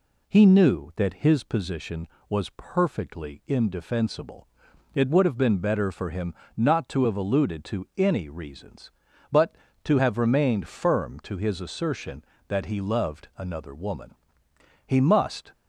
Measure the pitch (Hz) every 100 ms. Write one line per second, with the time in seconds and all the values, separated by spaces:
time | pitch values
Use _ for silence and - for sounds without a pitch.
0 | _ _ _ 202 208 190 170 82 73 -
1 | 98 - 151 151 - 110 85 82 - 82
2 | 82 _ _ 101 92 - - - 175 -
3 | 90 - 76 71 - 135 110 90 - 117
4 | 110 - - - _ _ _ _ _ 139
5 | 135 165 185 120 127 98 101 104 101 -
6 | 87 82 87 - - - 120 165 143 135
7 | 127 101 95 135 131 82 - 98 - -
8 | 196 139 76 80 76 67 - - - _
9 | _ _ _ 147 165 _ _ _ - 143
10 | 131 107 117 135 143 107 - - 175 131
11 | 71 67 - 92 107 87 87 - 165 131
12 | 92 71 _ _ _ 98 82 101 98 113
13 | 87 76 - - 92 82 73 71 98 80
14 | 57 _ _ _ _ _ _ _ _ 131
15 | 139 202 - - - _